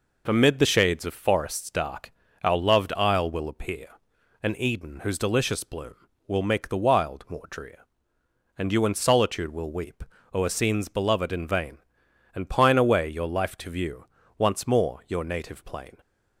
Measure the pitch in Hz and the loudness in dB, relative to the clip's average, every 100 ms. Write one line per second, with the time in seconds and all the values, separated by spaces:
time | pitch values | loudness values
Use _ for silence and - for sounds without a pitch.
0 | _ _ - 110 139 139 143 - 92 82 | _ _ 0 4 4 4 2 4 4 2
1 | 85 - - 95 - - - 90 73 65 | -4 -4 2 2 0 -10 -6 -4 -4 -8
2 | - _ _ _ - 87 95 110 95 - | -16 _ _ _ 0 2 4 4 2 -2
3 | 101 98 85 82 76 73 - 82 - - | 2 2 0 -4 -8 -10 -10 -10 -12 -20
4 | _ _ _ _ 107 - 127 110 78 71 | _ _ _ _ -6 -2 -4 -4 -8 -8
5 | 101 92 104 120 - - - 82 73 - | -6 -2 0 0 0 -4 -6 -12 -12 -18
6 | _ _ - 98 98 107 - 98 117 120 | _ _ -4 -2 0 -2 -2 0 2 2
7 | 76 69 - 82 - - 67 - _ _ | 0 -8 -12 -12 -12 -14 -14 -18 _ _
8 | _ _ _ _ _ - 98 110 107 101 | _ _ _ _ _ -6 0 2 2 2
9 | - 127 104 - 82 78 80 85 - - | 4 4 4 0 -6 -6 -6 -6 -8 -12
10 | - _ _ 95 90 - 113 104 95 104 | -18 _ _ -2 0 0 0 0 -2 -2
11 | 98 107 87 90 82 95 76 - _ _ | 0 0 0 -4 -2 -2 -4 -14 _ _
12 | _ _ _ - 92 - 175 131 120 101 | _ _ _ -10 -4 4 6 6 4 4
13 | 78 78 85 90 92 - - 85 85 62 | 2 -4 -2 -2 -2 -6 -8 -4 -4 -6
14 | - _ _ _ 107 98 - 123 80 60 | -18 _ _ _ 0 0 0 2 2 -4
15 | _ 90 78 87 - 78 - 76 65 - | _ -6 -4 -6 -6 -16 -12 -14 -14 -20
16 | _ _ _ _ | _ _ _ _